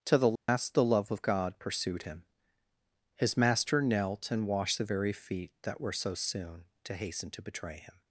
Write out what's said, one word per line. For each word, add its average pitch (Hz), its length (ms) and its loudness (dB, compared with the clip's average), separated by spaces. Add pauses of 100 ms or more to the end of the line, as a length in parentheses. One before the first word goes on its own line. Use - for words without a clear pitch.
To 147 120 6
the 127 120 6
last - 440 0
the 135 100 6
love 110 280 4
of 104 100 -2
God 95 380 0
pursued 92 440 -4
him: 85 220 -12 (880)
his - 220 2
Master 120 440 4
knelt 104 500 0
and 110 160 -2
washed 98 320 0
the 110 60 -2
very 101 280 0
feet 90 480 -8
that - 180 -6
were 104 140 -4
so 92 220 -4
soon 85 500 -8 (200)
to 98 100 -8
hasten 90 340 -8
to - 120 -14
betray 80 360 -12
him. - 180 -20 (140)